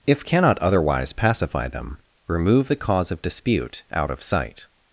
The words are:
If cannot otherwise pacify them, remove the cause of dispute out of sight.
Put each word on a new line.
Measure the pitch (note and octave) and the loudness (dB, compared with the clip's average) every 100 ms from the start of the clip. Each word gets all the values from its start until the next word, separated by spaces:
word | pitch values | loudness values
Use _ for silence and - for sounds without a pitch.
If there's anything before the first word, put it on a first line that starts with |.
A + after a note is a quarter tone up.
| - | 2
If | C#3 | 0
cannot | - E3+ E3+ - | 2 2 4 2
otherwise | F2+ F#2+ D2+ C2+ B1+ | 2 2 2 0 -2
pacify | - A2 A2+ D#2 C#2 B1+ | 0 0 0 -2 -4 -6
them, | A#1+ A#1 D2 _ _ - | -8 -12 -14 _ _ -4
remove | E2+ F2 B2+ C3 | 0 4 2 2
the | C#3+ | -2
cause | - F#2+ F2+ | 0 0 0
of | E2+ | -4
dispute | - - B2+ G2 A#1+ - _ | -4 -2 0 -2 -2 -12 _
out | - D2 | -4 -4
of | C#2 | -2
sight. | - F#2 A#1+ - - _ _ | 0 0 -2 -12 -20 _ _